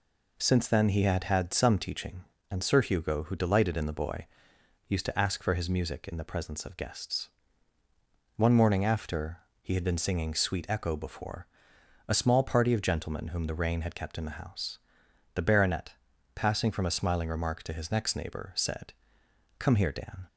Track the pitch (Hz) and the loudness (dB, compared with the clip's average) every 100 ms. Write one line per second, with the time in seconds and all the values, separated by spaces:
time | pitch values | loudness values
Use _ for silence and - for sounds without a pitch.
0 | _ _ _ _ - 127 - 110 107 101 | _ _ _ _ 2 2 4 4 4 4
1 | 98 92 - 95 87 - 123 101 - - | 2 2 2 0 2 2 4 4 0 -8
2 | - 95 - _ _ 95 - 139 117 90 | -10 -12 -16 _ _ -6 2 2 4 0
3 | 80 76 78 92 87 104 101 80 76 76 | 0 -4 -4 -2 2 4 4 0 -2 -2
4 | 73 50 - _ _ _ _ _ _ 95 | -4 -6 -10 _ _ _ _ _ _ -2
5 | - - 101 - - 90 87 90 85 65 | -2 0 -2 0 -2 0 0 0 0 -6
6 | - 82 78 90 78 76 - - - - | -6 -8 -4 -6 -6 -10 -10 -10 -10 -10
7 | - - - _ _ _ _ _ _ _ | -8 -8 -8 _ _ _ _ _ _ _
8 | _ _ _ - 113 120 110 98 101 110 | _ _ _ 2 6 8 6 4 2 0
9 | - 80 78 82 _ _ - 92 87 87 | -2 -4 -4 -8 _ _ -4 0 0 0
10 | - 90 80 78 - 92 82 107 85 78 | 0 -2 -2 -4 -2 -4 -4 -4 -2 -4
11 | 78 - - - - _ _ _ _ _ | -6 -10 -12 -12 -14 _ _ _ _ _
12 | - - 123 127 131 120 120 113 95 82 | -2 0 4 4 4 2 4 2 2 -2
13 | - 76 78 87 80 80 85 85 82 - | -2 -6 -4 -4 -4 -2 0 0 -4 -6
14 | 80 - 78 - 92 - - - _ _ | -10 -6 -8 -8 -14 -10 -10 -10 _ _
15 | _ _ _ - 87 107 95 85 - _ | _ _ _ -2 4 6 6 2 -6 _
16 | _ _ _ - 107 107 113 - 90 - | _ _ _ -2 0 2 0 0 -2 0
17 | 95 87 82 80 82 80 - 78 82 110 | 0 0 0 -2 -4 -4 -8 -8 -2 -2
18 | - - - - - - - - - _ | -2 -6 -6 -8 -8 -6 -4 -6 -12 _
19 | _ _ _ _ _ _ - 110 82 - | _ _ _ _ _ _ 2 4 4 -2
20 | - - 92 | -10 -14 -16